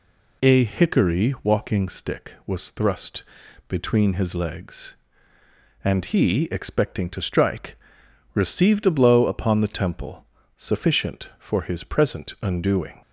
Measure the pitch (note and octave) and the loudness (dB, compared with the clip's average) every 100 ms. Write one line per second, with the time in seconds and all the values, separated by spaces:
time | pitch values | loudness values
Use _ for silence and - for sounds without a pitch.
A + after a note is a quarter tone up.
0 | _ _ _ _ C3 C3 A#2 - E3+ C3+ | _ _ _ _ 4 4 2 2 2 4
1 | F2+ F2 A#2 C3 G#2 G#2 - G#2 F#2+ - | 4 2 0 0 0 0 2 -2 -2 -4
2 | - - - - - F#2 - - G#2+ F#2 | -6 -8 -12 -16 -6 -6 -8 -2 -2 0
3 | - - - - - - _ F2+ - A2 | -8 -10 -16 -20 -20 -20 _ -6 0 2
4 | G#2 F2+ F2+ F2 E2+ F2 - - - - | 2 0 -2 -2 -6 -8 -14 -14 -14 -16
5 | _ _ _ _ _ _ _ _ - G2 | _ _ _ _ _ _ _ _ -2 -2
6 | - G#3 G#2 G#2 E3 - - - G2+ - | 0 2 2 2 -2 -6 -4 -2 -2 -2
7 | F2 - - - B2+ - - - _ _ | -6 -6 -2 0 0 -2 -14 -20 _ _
8 | _ _ _ - F#2+ - F#3+ G#3 F#3+ D3+ | _ _ _ -2 -2 2 2 4 0 4
9 | B2 A#2+ G#2+ - A2+ G#2+ G#2+ - F#2 E2 | 6 6 2 0 0 0 0 -2 -4 -4
10 | B1+ - _ _ _ _ - G#2+ E3 - | -10 -14 _ _ _ _ -4 -2 0 0
11 | E2+ - - _ - G#2 E2+ F2 - - | -4 -10 -18 _ -4 -4 -2 -8 -4 0
12 | D3+ E2 - - G2+ F2+ F#2+ G2 - - | 0 -2 -10 -6 -4 -2 0 0 -2 -14
13 | _ | _